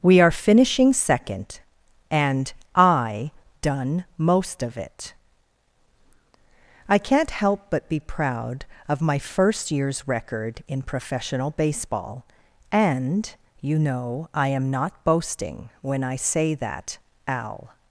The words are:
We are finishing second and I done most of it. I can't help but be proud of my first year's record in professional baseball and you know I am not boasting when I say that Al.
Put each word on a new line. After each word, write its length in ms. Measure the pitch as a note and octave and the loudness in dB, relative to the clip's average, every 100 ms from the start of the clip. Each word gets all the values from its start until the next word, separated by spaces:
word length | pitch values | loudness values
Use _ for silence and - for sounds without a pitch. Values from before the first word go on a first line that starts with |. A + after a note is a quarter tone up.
We 160 | F3+ F#3 | 8 8
are 120 | E3+ | 8
finishing 640 | - - A3 B3+ - C4 | 4 6 6 6 4 4
second 640 | C4 - C3 - F#2+ - - _ _ _ _ _ | 4 0 0 -2 -10 -10 -16 _ _ _ _ _
and 420 | D#3 C#3+ C3+ C3 - - | 0 2 0 -4 -10 -2
I 560 | - F3+ D3+ A2+ G#2 C#3 - _ _ | 4 6 6 0 -6 -8 -12 _ _
done 440 | D3+ C#3 B2+ E3+ - - | -2 0 -2 -4 -6 -2
most 460 | D#3+ F#3 F#3 - | 2 2 0 -6
of 120 | A#2+ | -6
it. 380 | A2 - - - - _ _ _ _ _ _ _ _ _ _ _ _ _ _ _ _ - | -6 -12 -14 -20 -20 _ _ _ _ _ _ _ _ _ _ _ _ _ _ _ _ 0
I 80 | G3+ | 0
can't 320 | - C#4 D#4 | 4 2 2
help 380 | - G3+ G3+ _ | 0 0 0 _
but 180 | D#3 - | -4 -2
be 120 | D#3 | -6
proud 680 | - - C#3+ A#2 A#2 C3 - - - | -4 -4 -2 -2 -6 -8 -12 -16 -6
of 100 | C#3+ | -2
my 200 | D#3+ C#3+ | 0 -2
first 500 | - - F#3+ A3 - | -4 2 2 0 -4
year's 380 | C#3+ C#3 C3 - | -2 -2 -4 -4
record 560 | A#2+ - A2 A2+ A#2 - | -4 -4 -6 -6 -10 -8
in 140 | C3+ | -8
professional 680 | C3+ C3 - C3 - C3 C#3 | -6 -8 -6 -8 -4 -4 -4
baseball 760 | - D#3 D3 - A2 F#2+ B2+ - _ _ _ _ | -2 -2 -2 -6 -8 -8 -14 -18 _ _ _ _
and 580 | G#3 G3+ C3 C3 F#3+ G#3+ - _ _ | 2 2 2 -2 -2 -4 -14 _ _
you 160 | C#3 D#3 | -2 0
know 500 | D3+ B2+ B2 B2 E3 | 0 -2 -6 -8 -8
I 140 | D3 C#3 | -4 -2
am 240 | C3+ C3+ | 0 -2
not 320 | C3+ D3+ _ | -2 -4 _
boasting 680 | - E3 - - F2+ B1+ A2+ _ | 0 0 0 -8 -8 -10 -16 _
when 220 | C3+ C3+ | -6 -4
I 120 | C3 | -4
say 400 | C3 - D#3+ D#3+ | -4 -2 0 0
that 420 | D3+ A#2 C#2 - - _ _ - | -2 -6 -8 -12 -16 _ _ -6
Al. 480 | B2+ A2 G#2 - _ _ | -6 -8 -14 -18 _ _